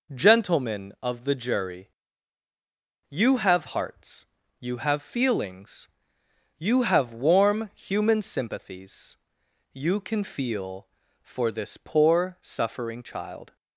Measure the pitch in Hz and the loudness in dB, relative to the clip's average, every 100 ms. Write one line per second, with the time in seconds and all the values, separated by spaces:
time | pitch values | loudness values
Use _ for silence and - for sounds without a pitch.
0 | _ 131 170 233 202 165 123 101 98 - | _ 4 6 6 4 0 2 -4 -8 -6
1 | 123 120 127 135 120 107 95 90 98 _ | -4 -2 -2 -2 0 -2 -2 -8 -16 _
2 | _ _ _ _ _ _ _ _ _ _ | _ _ _ _ _ _ _ _ _ _
3 | _ 143 233 254 196 175 - 110 92 - | _ 2 2 4 4 2 2 -4 -4 -8
4 | - - - _ _ _ 123 123 143 147 | -14 -14 -16 _ _ _ -6 -2 0 -2
5 | - 240 262 196 101 92 104 - - _ | -2 0 2 2 -2 -8 -14 -14 -14 _
6 | _ _ _ _ _ _ 175 254 214 180 | _ _ _ _ _ _ 0 2 4 2
7 | 123 117 139 185 202 214 214 _ - 202 | 2 0 4 6 4 2 -6 _ -4 0
8 | 214 220 - - 117 104 - 92 95 - | 2 2 0 -2 -2 -8 -8 -14 -8 -10
9 | - - _ _ _ _ _ 139 147 202 | -10 -16 _ _ _ _ _ -4 -2 -2
10 | - 214 196 - 127 104 95 95 _ _ | -2 -4 -4 -4 -2 -2 -4 -10 _ _
11 | _ _ - - 117 107 104 - - 156 | _ _ -12 -2 0 0 -4 -6 0 4
12 | 156 170 180 180 - - 113 - 117 117 | 6 4 0 -8 -8 -2 -2 -2 -6 -6
13 | - 92 87 90 92 _ _ | -8 -10 -8 -12 -16 _ _